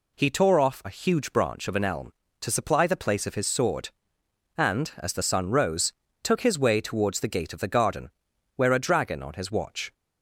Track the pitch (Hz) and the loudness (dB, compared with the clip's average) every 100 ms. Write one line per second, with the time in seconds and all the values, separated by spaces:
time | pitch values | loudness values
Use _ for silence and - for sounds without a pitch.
0 | _ - 143 - 196 170 135 - 95 - | _ -2 -2 4 6 6 4 0 -14 -4
1 | - 170 - 117 82 52 - 98 98 78 | 0 0 2 0 0 -2 -4 0 0 -2
2 | 113 _ _ _ - - - 151 170 185 | -8 _ _ _ -4 -4 0 2 2 0
3 | - 104 101 104 101 - 117 69 - _ | 0 0 -2 -4 -2 0 0 0 -8 _
4 | _ _ _ _ _ - 135 101 160 - | _ _ _ _ _ -2 0 0 -4 -6
5 | 87 - - 95 92 131 104 82 - _ | -6 -4 -2 -2 0 0 0 -2 -4 _
6 | _ _ - 226 247 165 127 110 - 110 | _ _ -2 0 2 2 2 2 0 0
7 | 104 - 113 95 78 82 101 120 107 76 | 0 0 -2 -2 -4 -6 -2 2 2 -2
8 | 62 _ _ _ _ - 127 127 131 170 | -12 _ _ _ _ 0 2 2 2 0
9 | 127 76 67 87 92 101 82 - - _ | 0 -4 -6 -8 -4 -4 -4 -8 -10 _
10 | _ _ | _ _